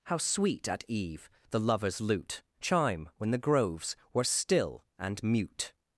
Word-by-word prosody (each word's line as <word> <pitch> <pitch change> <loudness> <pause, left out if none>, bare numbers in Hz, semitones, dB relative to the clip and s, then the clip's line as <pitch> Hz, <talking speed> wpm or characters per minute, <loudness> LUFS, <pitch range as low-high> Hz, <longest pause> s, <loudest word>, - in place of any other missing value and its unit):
How 170 - 0
sweet 200 +5 +2
at 90 +3 -3
eve 95 -9 -5 0.2
the 115 - +1
lover's 110 -3 +1
lute 105 -4 -2 0.2
Chime 80 - +2
when 110 +1 -2
the 125 - +2
groves 120 - +2 0.2
were - - +2
still - - +2
and 100 +3 -5
mute! 110 -5 0
110 Hz, 150 wpm, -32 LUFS, 95-115 Hz, 0.2 s, sweet